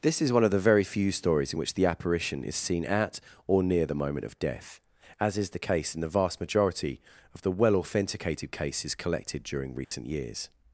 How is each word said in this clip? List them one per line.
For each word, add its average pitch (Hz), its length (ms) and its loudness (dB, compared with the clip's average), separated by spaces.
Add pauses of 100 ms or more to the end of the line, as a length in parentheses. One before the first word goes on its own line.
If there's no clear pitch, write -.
This 156 200 0
is 135 120 2
one 120 100 8
of 107 60 6
the 98 80 4
very 104 260 6
few 98 280 0
stories 78 420 0
in - 60 -4
which - 160 -4
the 90 100 2
apparition 85 580 0
is 62 140 -6
seen 85 300 -2
at 104 340 -2 (280)
or 95 140 6
near 90 240 2
the 71 140 -4
moment 71 240 -2
of - 160 -12
death, - 400 -6 (400)
as 104 160 0
is 101 140 -2
the - 160 -8
case 85 280 0
in 80 60 -6
the 82 80 -2
vast 92 320 0
majority 87 640 0 (320)
of - 80 -18
the 98 100 0
well 104 240 4
authenticated 90 760 -2
cases - 460 -6
collected - 480 -6
during 67 300 -6
recent 64 320 -8
years. 65 420 -6 (260)